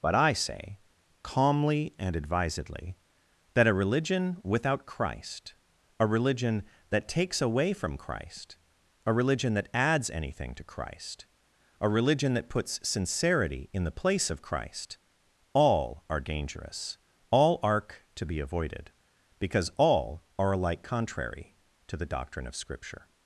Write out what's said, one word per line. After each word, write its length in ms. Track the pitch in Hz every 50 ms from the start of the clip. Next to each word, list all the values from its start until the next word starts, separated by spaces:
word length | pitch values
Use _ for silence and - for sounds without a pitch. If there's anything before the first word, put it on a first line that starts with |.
But 140 | - 80 90
I 180 | 120 151 160 117
say, 460 | - - - 53 50 - - 101 - _ _ _ _ _ _ _ _ -
calmly 680 | - - 135 135 143 147 147 147 151 151 151 151 - _ -
and 160 | 101 92 82
advisedly, 840 | 82 73 73 87 87 90 82 - - 71 - - - - 90 - _ _ _ _ _ _ _ _ _ _ _ _
that 140 | 123 117
a 60 | 110 101
religion 640 | 95 98 98 117 151 160 - 190 185 185 185 180 180 -
without 420 | 92 104 117 127 135 139 143 -
Christ, 680 | - - - 117 78 55 53 - - - - _ - - _ _ _ _ _ _ _ _ _
a 80 | 113
religion 560 | 107 110 113 120 135 135 120 123 117 110 104 92 - - _ _ _
that 180 | 104 107 -
takes 340 | - - 165 185 180 - -
away 320 | 147 117 113 127 151 190 196
from 240 | - - 85 69
Christ, 600 | 69 - - 62 - - - - - - - - _ _ _ _ _ _ _ _ _ _
a 80 | 117 110
religion 400 | 117 123 135 135 123 - 120 107
that 160 | 101 - - -
adds 360 | 120 131 151 160 151 117 -
anything 460 | - 80 78 69 67 - 67 60 64
to 80 | - -
Christ, 640 | - - - 60 - - - - - - - - _ _ _ _ _ _ _ _ _ _ _
a 100 | - 107
religion 440 | 104 113 120 139 156 135 147 135 123
that 160 | 117 - -
puts 300 | - 127 - - - - -
sincerity 840 | - - 110 92 - - - - 170 180 151 98 76 71 65 65 - -
in 100 | 98 90
the 80 | 78
place 380 | - - - 185 196 185 - -
of 120 | 82 71
Christ, 560 | - - - 67 57 - - - - _ - _ _ _ _ _ _ _ _ _ _ _ _
all 500 | 143 151 143 104 78 65 58 60 - _ -
are 100 | 78 73
dangerous: 760 | 67 - 78 76 71 69 - - - - - - - - - _ _ _ _ _ _ _
all 300 | 113 127 147 165 175 -
arc 440 | - 107 107 107 - - - - _ _ _
to 100 | - -
be 140 | 78 85 76
avoided, 520 | 71 67 85 87 80 - - - - - _ _ _ _ _ _ _ _ _
because 320 | _ 101 90 - 107 82 - -
all 460 | - 143 165 135 82 60 58 76 80 _ _ _ -
are 140 | 98 98 98
alike 280 | 92 92 87 85 -
contrary 760 | - - 123 117 117 - - - 62 58 - - - - _ _ _ _ _ _ _
to 100 | - -
the 80 | 76 85
doctrine 420 | 73 - 65 62 - - - 64
of 80 | 62 -
Scripture. 560 | - - - 65 - - - - - - _ _ _ _